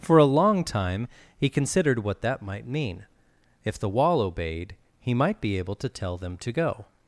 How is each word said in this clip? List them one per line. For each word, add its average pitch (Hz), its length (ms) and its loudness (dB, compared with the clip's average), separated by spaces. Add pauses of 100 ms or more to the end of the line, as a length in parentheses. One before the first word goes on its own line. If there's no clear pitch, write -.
For 165 160 6
a 151 80 10
long 175 380 4
time 98 440 -2 (300)
he 143 120 0
considered 139 540 0
what 101 180 -4
that 123 200 -2
might 104 260 -10
mean. 120 380 -6 (580)
If - 160 -4
the 107 100 -2
wall 139 320 2
obeyed, 85 540 -4 (240)
he 127 140 -2
might 156 280 0
be 101 160 -2
able 92 180 -4
to - 140 -8
tell 90 280 -6
them 90 200 -10
to - 140 -8
go. 139 380 -4 (200)